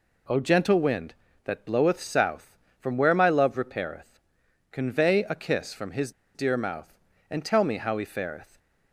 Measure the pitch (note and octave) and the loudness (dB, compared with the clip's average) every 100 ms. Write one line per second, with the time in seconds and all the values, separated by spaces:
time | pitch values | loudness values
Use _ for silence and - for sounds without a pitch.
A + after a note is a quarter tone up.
0 | _ _ - B2+ C3 F3 F3+ F#3+ D3 G#2+ | _ _ -4 -2 2 2 4 2 2 -2
1 | D#2+ - _ _ - G2+ - A#2 D#3+ E3+ | -6 -18 _ _ -8 -8 -2 2 2 0
2 | - C#3+ F#2+ D2+ - _ _ _ C3 B2 | -2 0 0 -2 -20 _ _ _ -6 0
3 | D3 F3+ F3+ D3+ C#3 A#2 B2+ G#2+ E2+ E2 | 2 4 4 4 2 0 -6 -6 -6 -10
4 | - _ _ _ _ _ _ - B2+ C3 | -20 _ _ _ _ _ _ -6 -4 0
5 | D#3+ G3 G3+ - - A#2 - - G2 F#2+ | 2 2 0 -8 -2 -2 -2 -12 -8 -6
6 | C3+ _ _ - C3+ B2+ G#2 E2 - _ | -8 _ _ -4 -2 0 -4 -8 -14 _
7 | _ _ _ D#3 - A3 F3+ G#2 A2 G#2+ | _ _ _ -8 0 2 2 -2 -4 -4
8 | G2+ - F2+ D2+ - _ _ _ _ | -6 -6 -8 -10 -18 _ _ _ _